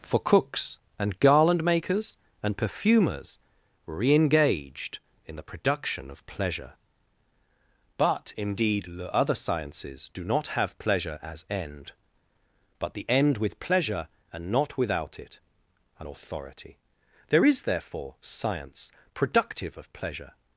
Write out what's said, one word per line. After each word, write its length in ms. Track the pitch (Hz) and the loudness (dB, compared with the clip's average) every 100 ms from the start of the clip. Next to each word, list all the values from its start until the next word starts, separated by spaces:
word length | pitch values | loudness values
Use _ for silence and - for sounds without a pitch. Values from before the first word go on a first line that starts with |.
For 180 | - 120 | 2 0
cooks 580 | - 196 - - - - _ - | 6 4 4 -6 -6 -10 _ -4
and 200 | 104 95 | -4 4
garland 440 | 139 147 160 175 | 6 8 6 4
makers 540 | 165 170 - 190 214 - _ _ | 2 0 0 -4 -4 -12 _ _
and 140 | 104 104 | -4 -2
perfumers 840 | 107 - 208 226 151 71 67 - _ _ _ _ | -4 0 4 6 4 0 -10 -16 _ _ _ _
re 280 | - 80 123 | -10 0 4
engaged 880 | 151 151 156 147 85 69 71 - - _ _ | 6 6 6 4 2 -4 -12 -10 -12 _ _
in 100 | - | -12
the 80 | 78 | -12
production 680 | - - 135 147 - - 67 | -10 -2 -2 -2 -4 -8 -10
of 160 | 71 | -16
pleasure. 480 | - - 95 80 65 _ _ _ _ _ _ _ _ _ _ _ _ - | -14 -2 -2 -2 -10 _ _ _ _ _ _ _ _ _ _ _ _ 0
But 360 | 170 156 - | 2 2 -6
indeed 500 | - 104 101 110 104 90 | -6 -4 2 2 2 -2
the 260 | 87 90 | -10 -2
other 220 | 110 143 | 0 2
sciences 760 | 135 - 85 71 - 73 67 - | 0 -2 -2 -4 -10 -10 -12 -12
do 100 | - | -8
not 240 | 87 131 - | -2 -2 -2
have 300 | - 101 - | -2 -4 -2
pleasure 400 | 110 98 85 76 | -2 0 -2 -8
as 240 | 80 78 - | -10 -12 -6
end, 420 | 101 78 73 67 _ _ _ _ _ _ _ _ _ | -6 -6 -10 -16 _ _ _ _ _ _ _ _ _
but 140 | 82 | -6
the 120 | 104 101 | -6 0
end 300 | 131 147 113 | 2 4 2
with 220 | 104 - | -2 -4
pleasure 480 | - 185 123 92 80 _ _ | 0 0 0 -4 -6 _ _
and 180 | 87 87 | -10 0
not 260 | 120 147 - | 0 0 -2
without 420 | 117 87 78 - | 0 0 -4 -12
it; 200 | - - _ _ _ _ _ _ | -16 -18 _ _ _ _ _ _
an 80 | |
authority 760 | 73 71 - 78 69 - - - _ _ _ _ _ | -12 -12 -10 -10 -10 -16 -20 -20 _ _ _ _ _
there 160 | 156 | 6
is, 180 | 269 277 | 6 4
therefore, 540 | - 87 - 82 69 - | 0 -2 -2 -10 -10 -12
science 680 | - - 113 87 69 - - _ _ | -8 -4 -2 -4 -8 -12 -14 _ _
productive 640 | - 135 233 - - 82 - | -4 2 2 0 -8 -8 -10
of 140 | - | -18
pleasure. 420 | - 87 76 67 _ _ | -8 -8 -8 -14 _ _